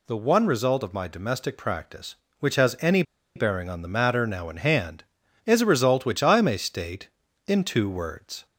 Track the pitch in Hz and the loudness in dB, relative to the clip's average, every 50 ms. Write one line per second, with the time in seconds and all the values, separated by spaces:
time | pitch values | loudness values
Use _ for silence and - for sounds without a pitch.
0 | _ - 117 107 107 131 165 214 233 196 131 107 120 131 131 131 113 95 95 98 | _ -6 -8 -4 0 2 2 4 4 2 0 0 2 0 0 0 -2 -6 -6 -6
1 | 90 85 - 87 95 113 131 - - 143 131 - - 110 95 80 - _ - - | -8 -8 -10 -8 -4 -4 -4 -4 -4 -8 -8 -6 -6 -4 -4 -4 -8 _ -18 -16
2 | - - - _ _ _ _ _ - 143 - - 131 120 - - - 165 196 190 | -16 -16 -18 _ _ _ _ _ -4 0 4 4 4 4 2 0 0 2 2 2
3 | 175 _ _ _ _ _ _ - 113 107 98 92 90 90 90 85 85 87 95 113 | 2 _ _ _ _ _ _ -2 -2 -2 -2 -4 -6 -6 -8 -8 -8 -4 -2 0
4 | 123 123 123 120 120 110 98 90 85 82 80 82 - 147 160 127 90 80 80 - | 2 2 2 0 -2 -2 -4 -6 -8 -10 -10 -2 0 2 2 2 0 -4 -12 -16
5 | - _ _ _ _ _ _ _ _ 220 233 226 240 214 165 123 131 127 131 131 | -20 _ _ _ _ _ _ _ _ 2 2 4 4 4 4 4 6 4 4 4
6 | - 123 104 - 139 151 196 233 226 156 104 92 - - - - 85 85 87 92 | 0 -2 -2 2 4 4 4 6 4 2 0 -2 -4 -8 -6 -8 -8 -8 -10 -12
7 | - _ _ _ _ _ _ _ _ - 196 202 180 - - 120 104 98 92 90 | -14 _ _ _ _ _ _ _ _ 0 0 0 0 0 0 0 0 0 -2 -4
8 | 85 80 76 - _ _ - - - _ _ | -6 -8 -8 -12 _ _ -18 -18 -18 _ _